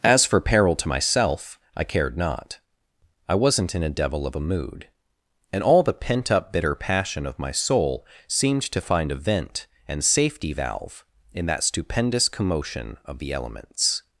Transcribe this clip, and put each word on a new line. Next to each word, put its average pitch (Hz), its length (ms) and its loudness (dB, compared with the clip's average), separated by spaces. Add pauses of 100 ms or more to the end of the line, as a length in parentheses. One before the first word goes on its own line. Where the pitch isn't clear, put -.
As 123 220 6
for 95 160 4
peril 101 360 4
to - 100 -6
myself, 71 720 0 (160)
I 82 80 -2
cared 67 340 0
not. 82 420 -4 (720)
I 90 60 2
wasn't 110 400 2
in 87 80 0
a 78 60 0
devil 73 360 -2
of 67 100 -4
a 73 60 -4
mood, 78 460 -4 (680)
and 95 100 -2
all 165 200 6
the - 100 0
pent - 380 -2
up 101 200 2
bitter 80 240 0
passion 95 500 -4
of 67 140 -8
my 67 120 -4
soul 71 540 0 (220)
seemed 139 360 0
to - 180 -4
find 80 300 0
a 69 40 -2
vent 85 520 -4 (200)
and 73 160 -4
safety 147 500 0
valve 58 520 -8 (280)
in 87 120 -4
that 80 180 0
stupendous 120 640 0
commotion 71 760 -2
of 69 140 -12
the 69 120 -6
elements. 60 720 -4 (160)